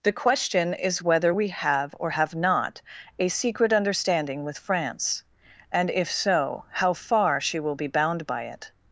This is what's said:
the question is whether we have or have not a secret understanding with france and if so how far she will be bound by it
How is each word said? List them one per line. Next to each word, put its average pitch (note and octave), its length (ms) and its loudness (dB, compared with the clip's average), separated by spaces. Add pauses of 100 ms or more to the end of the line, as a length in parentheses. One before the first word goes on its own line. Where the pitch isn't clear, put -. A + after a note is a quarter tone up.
the G#3 80 4
question G3+ 600 0
is F3+ 300 -2
whether E3+ 280 4
we G3+ 200 0
have C#3+ 500 -2
or E3 120 -2
have D#3 240 0
not E3 460 0 (380)
a F#3 100 2
secret A3+ 440 0
understanding E3+ 720 0
with D3 120 -8
france - 680 -4 (480)
and F3+ 180 2
if F3 200 0
so D3+ 600 0
how F3+ 240 0
far F3 460 2
she - 180 -4
will D3+ 160 -2
be C#3+ 140 -4
bound D#3 380 0
by A#2+ 180 -4
it - 260 -12 (220)